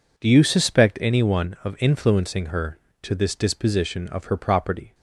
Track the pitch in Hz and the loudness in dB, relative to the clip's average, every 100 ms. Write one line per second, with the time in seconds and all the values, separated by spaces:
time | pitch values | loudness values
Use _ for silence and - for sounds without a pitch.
0 | _ _ 110 127 160 185 - - 110 - | _ _ 4 4 6 0 0 4 2 2
1 | 117 123 110 95 87 98 104 98 127 147 | -2 0 2 0 -2 -6 -10 -2 0 2
2 | 120 101 90 98 80 87 80 - _ _ | 2 2 0 -6 -6 -6 -6 -10 _ _
3 | - 92 98 - 104 - 113 101 85 95 | -8 -2 -2 -2 -4 -2 -2 0 -2 -6
4 | 87 95 - 98 - 95 - 87 - _ | -8 -10 -6 -6 0 -2 -2 -10 -10 _